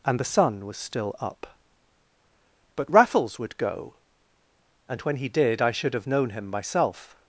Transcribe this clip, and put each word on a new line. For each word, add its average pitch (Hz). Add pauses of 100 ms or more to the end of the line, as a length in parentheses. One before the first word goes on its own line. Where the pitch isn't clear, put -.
And 127
the 165
sun 110
was 104
still 107
up. - (1300)
But 147
Raffles 190
would 113
go, 95 (920)
and 123
when 147
he 131
did 117
I 120
should -
have 110
known 135
him 104
myself. 101 (120)